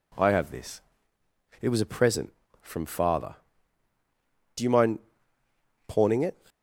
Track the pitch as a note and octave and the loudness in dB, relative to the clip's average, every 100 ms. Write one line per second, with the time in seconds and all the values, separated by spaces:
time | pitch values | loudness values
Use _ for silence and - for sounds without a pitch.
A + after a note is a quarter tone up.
0 | _ - G2 G2 C#2+ C2 - - _ _ | _ 0 2 2 -2 -10 -14 -18 _ _
1 | _ _ _ _ _ _ A#2+ A#2 G#2+ - | _ _ _ _ _ _ -4 -2 -4 0
2 | B2 F#2 G1+ _ _ _ - F2 D#2+ - | 0 0 -10 _ _ _ -12 -10 -8 -2
3 | F2 D#2+ - - _ _ _ _ _ _ | 0 0 -6 -20 _ _ _ _ _ _
4 | _ _ _ _ _ - A#2+ A#2+ A2+ G#2+ | _ _ _ _ _ -6 2 4 4 0
5 | _ _ _ _ _ _ _ _ - - | _ _ _ _ _ _ _ _ -4 2
6 | G#2+ A#2 D#3 - _ _ | 2 2 -2 -6 _ _